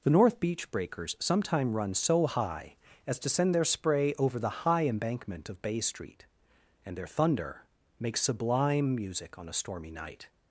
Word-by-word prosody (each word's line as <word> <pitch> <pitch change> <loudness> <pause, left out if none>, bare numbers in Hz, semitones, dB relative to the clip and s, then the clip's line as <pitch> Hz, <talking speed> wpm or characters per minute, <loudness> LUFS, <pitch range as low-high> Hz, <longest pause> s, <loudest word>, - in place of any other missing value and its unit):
The - - +3
North 225 +9 +7
Beach 175 0 -3
breakers 85 -2 -4
sometime 165 - +1
run 105 -3 -2
so 165 - +4
high 105 - -4 0.3
as - - -3
to 140 - -3
send 180 +7 +3
their 170 -1 +3
spray 145 -2 +2
over 135 -3 0
the 115 - -4
high 165 -2 +4
embankment 110 - -5
of 100 -3 -12
Bay 110 +1 -3
Street, 110 - -4 0.6
and 90 -2 -11
their 95 - -7
thunder 150 - -1 0.3
makes 115 -1 -1
sublime 135 +3 +2
music 90 -7 -6
on 90 -2 -13
a 80 - -13
stormy 85 -5 -4
night. 80 -1 -12
120 Hz, 170 wpm, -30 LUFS, 95-150 Hz, 0.6 s, North